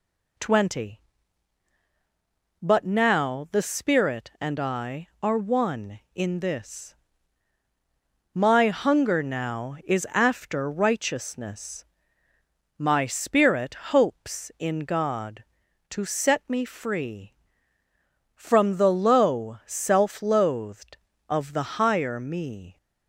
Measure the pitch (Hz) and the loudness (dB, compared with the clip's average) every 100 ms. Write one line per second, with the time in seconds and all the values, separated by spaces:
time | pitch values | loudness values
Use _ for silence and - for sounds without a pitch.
0 | _ _ _ _ - 214 196 - 107 107 | _ _ _ _ 2 2 2 -2 -8 -12
1 | _ _ _ _ _ _ _ _ _ _ | _ _ _ _ _ _ _ _ _ _
2 | _ _ _ _ _ _ 170 214 185 208 | _ _ _ _ _ _ 2 2 2 2
3 | 233 185 139 131 151 208 - - - 277 | 4 4 2 -4 -2 -2 -2 -6 2 4
4 | 175 117 - _ 151 147 135 123 120 139 | 2 -2 -10 _ -4 -2 -2 -4 -6 -8
5 | 170 _ 208 226 202 247 226 127 101 107 | -14 _ -2 -2 0 0 0 -4 -10 -14
6 | _ - 180 180 185 135 - - - _ | _ -4 -2 -2 -4 -6 -8 -18 -18 _
7 | _ _ _ _ _ _ _ _ _ _ | _ _ _ _ _ _ _ _ _ _
8 | _ _ _ 180 208 233 226 185 277 294 | _ _ _ 0 4 6 4 2 2 2
9 | 254 170 143 131 123 117 123 143 - 185 | 4 0 -2 -4 -4 -4 -8 -10 -2 -2
10 | - - 240 247 - 143 139 151 208 226 | 0 2 2 0 -6 -6 -4 0 0 0
11 | - 131 - - 110 98 - - _ _ | -4 -6 -8 -10 -10 -10 -14 -16 _ _
12 | _ _ _ _ _ _ _ _ 151 147 | _ _ _ _ _ _ _ _ 0 0
13 | 131 - - 277 302 139 127 - - 285 | 0 -6 0 4 4 2 -4 -10 2 4
14 | 208 _ - - - _ 160 156 143 165 | 4 _ -14 -12 -14 _ -4 -4 -2 -2
15 | 151 120 107 107 _ _ _ _ _ - | 0 -2 -6 -12 _ _ _ _ _ -8
16 | 202 - - 285 - 254 247 - 226 196 | -6 -2 2 0 0 -6 -6 -8 -6 -4
17 | 127 104 95 _ _ _ _ _ _ _ | -6 -10 -16 _ _ _ _ _ _ _
18 | _ _ _ _ - 226 202 185 196 185 | _ _ _ _ 4 4 4 4 4 4
19 | 208 254 196 123 110 117 - - - 196 | 4 6 4 2 -6 -14 -12 -8 2 4
20 | 202 - 208 214 185 123 104 101 - - | 4 -2 0 2 2 0 -8 -12 -20 -20
21 | _ _ _ 156 143 147 139 - 220 208 | _ _ _ -4 -2 -6 -6 0 2 2
22 | 131 120 127 170 151 104 92 _ _ _ | -2 -6 -6 -6 -8 -10 -16 _ _ _